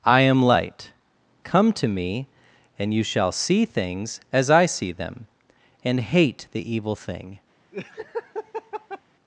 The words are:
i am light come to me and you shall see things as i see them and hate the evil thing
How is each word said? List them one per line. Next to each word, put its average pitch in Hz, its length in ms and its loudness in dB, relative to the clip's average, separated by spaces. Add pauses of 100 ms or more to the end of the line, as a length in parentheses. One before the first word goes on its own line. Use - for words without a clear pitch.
i 123 180 6
am 135 200 4
light 123 480 2 (540)
come 208 300 2
to - 160 -2
me 98 400 -4 (500)
and 104 160 -2
you 110 80 2
shall 95 300 0
see 214 320 0
things 95 560 -6 (120)
as 131 160 0
i 165 160 6
see 95 280 -4
them 90 340 -10 (560)
and 127 160 0
hate 127 540 0
the 113 220 -6
evil 107 200 -2
thing 92 460 -12 (1900)